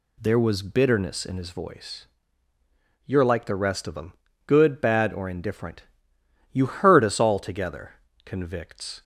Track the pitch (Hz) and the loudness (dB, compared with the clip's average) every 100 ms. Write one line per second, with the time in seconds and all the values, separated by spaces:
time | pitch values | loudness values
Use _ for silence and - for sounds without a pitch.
0 | _ _ 110 117 113 98 98 127 131 110 | _ _ 0 2 2 -2 -4 0 2 2
1 | 92 - - 92 87 92 82 - - - | 0 -8 -8 -10 -10 -12 -12 -14 -18 -18
2 | _ _ _ _ _ _ _ _ _ _ | _ _ _ _ _ _ _ _ _ _
3 | - 139 123 117 - 98 98 95 - 80 | 0 2 4 2 -2 -2 -2 -2 -8 -12
4 | 78 _ _ _ - 147 156 135 117 110 | -14 _ _ _ 2 4 4 2 0 2
5 | 110 98 95 87 98 - 87 - _ _ | 0 -4 -8 -6 -8 -10 -14 -14 _ _
6 | _ _ _ _ _ 131 131 - 196 170 | _ _ _ _ _ -2 -2 2 6 6
7 | 107 - 113 98 - 98 90 73 - _ | 6 2 2 0 -4 -6 -6 -8 -18 _
8 | _ _ - 95 87 87 - - - - | _ _ -12 -10 -8 -10 -12 -16 -16 -14